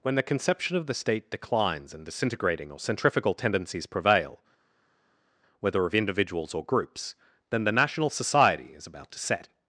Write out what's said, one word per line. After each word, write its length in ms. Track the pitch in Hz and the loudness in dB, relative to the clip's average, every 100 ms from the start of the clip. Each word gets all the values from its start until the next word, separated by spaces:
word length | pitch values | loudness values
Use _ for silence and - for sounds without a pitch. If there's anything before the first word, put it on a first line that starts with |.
When 140 | 131 | 0
the 80 | 135 | -2
conception 520 | - 143 - 180 - 175 | 0 0 2 0 -2 -2
of 100 | 151 | -2
the 80 | |
State 340 | 120 - 110 - | -4 0 -2 -4
declines 640 | - - 117 101 78 69 | -12 -2 2 2 0 -8
and 120 | 78 | -14
disintegrating 680 | 78 - 131 120 95 80 73 | -12 -4 -4 0 0 0 -6
or 80 | 71 | -8
centrifugal 560 | - 107 143 - 104 | -4 2 2 2 0
tendencies 500 | 92 117 98 87 90 | 0 0 0 -2 -8
prevail, 540 | - 95 92 101 71 - _ _ _ _ _ _ _ _ _ _ _ _ | -6 0 4 4 2 -12 _ _ _ _ _ _ _ _ _ _ _ _
whether 260 | 101 95 87 | -2 0 2
of 80 | |
individuals 580 | 107 101 95 95 87 78 | 2 0 0 -2 -2 -6
or 120 | 82 | -8
groups, 500 | 76 123 - - - - _ _ _ | -2 -2 -2 -10 -14 -16 _ _ _
then 120 | 117 | 0
the 80 | 107 | 2
national 380 | 110 147 - 156 | 2 0 0 -2
society 600 | - - 147 117 80 64 | -2 0 6 6 4 -8
is 140 | 73 - | -18 -18
about 240 | - - | -18 -16
to 80 | - | -12
set." 300 | - 117 - _ | -4 -4 -6 _